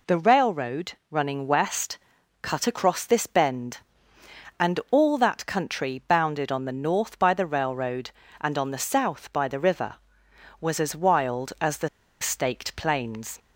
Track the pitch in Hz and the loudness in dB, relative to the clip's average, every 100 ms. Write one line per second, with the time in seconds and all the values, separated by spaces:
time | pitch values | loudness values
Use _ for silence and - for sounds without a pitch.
0 | - 175 180 262 254 156 120 139 180 - | 0 2 6 6 6 0 -4 -6 -8 -14
1 | _ 151 143 139 135 147 202 - - - | _ -2 -2 -4 0 2 2 -4 -8 -10
2 | _ _ _ _ - 151 - - 185 175 | _ _ _ _ -6 -2 -2 2 2 2
3 | - 233 - 180 147 127 123 - _ _ | 2 2 4 2 2 0 -8 -12 _ _
4 | _ _ - - - _ 175 180 - 269 | _ _ -20 -20 -20 _ 0 0 2 4
5 | 302 294 233 - - 196 156 - 135 131 | 4 4 0 0 -6 -4 -4 -4 -6 -6
6 | _ 170 160 147 139 135 131 131 147 185 | _ 2 2 -2 -2 -2 -4 -4 0 0
7 | 220 - 185 185 175 143 131 127 127 127 | -2 2 2 2 0 0 -2 -2 -4 -4
8 | 127 _ - - 151 143 135 135 - 269 | -8 _ -20 -6 -4 -2 -2 -4 0 0
9 | 240 147 - 147 135 139 175 175 107 - | 0 -4 -6 -2 -2 0 0 0 -6 -10
10 | _ _ _ _ - - 160 156 151 156 | _ _ _ _ -20 -6 -4 -2 -4 2
11 | 185 165 131 123 131 - 160 143 156 _ | 4 4 2 -4 -6 -4 -4 -2 -6 _
12 | _ _ - - 131 123 - - 160 143 | _ _ -6 -2 -2 -2 -10 -4 -2 -2
13 | 117 110 113 - _ | -4 -8 -12 -16 _